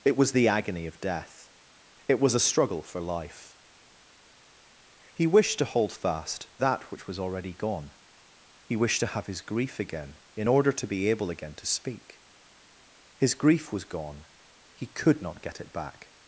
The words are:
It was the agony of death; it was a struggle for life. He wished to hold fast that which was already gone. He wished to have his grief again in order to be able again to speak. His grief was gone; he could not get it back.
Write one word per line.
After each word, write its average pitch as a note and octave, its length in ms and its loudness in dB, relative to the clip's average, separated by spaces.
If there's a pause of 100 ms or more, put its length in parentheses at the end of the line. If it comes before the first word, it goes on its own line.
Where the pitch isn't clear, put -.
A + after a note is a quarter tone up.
It C3+ 140 4
was C3 140 4
the B2 160 6
agony G2+ 400 0
of - 120 -12
death; - 520 -6 (560)
it B2+ 120 4
was C3 140 6
a A#2+ 60 4
struggle G#2+ 420 2
for - 180 -10
life. E2+ 580 -8 (1600)
He E3 140 2
wished G3+ 320 4
to C#3 60 4
hold A2 280 0
fast - 560 -4 (100)
that C3 320 0
which - 160 -12
was F#2+ 140 -8
already F#2 340 -4
gone. F2 380 -4 (720)
He A#2+ 120 -4
wished A2 240 2
to A#2 80 0
have - 180 -6
his F#2+ 160 -8
grief A#2+ 380 -4
again D2+ 400 -8 (160)
in G#2+ 140 0
order C#3 260 4
to B2+ 140 -6
be G2 220 0
able G#2+ 200 0
again D#2 260 -8
to - 100 -18
speak. - 580 -8 (920)
His B2+ 180 2
grief D#3 360 4
was G2 140 -6
gone; D2 400 -10 (480)
he - 120 -10
could - 360 0
not E2 200 -10
get E2 200 -12
it D#2 100 -14
back. - 420 -12 (140)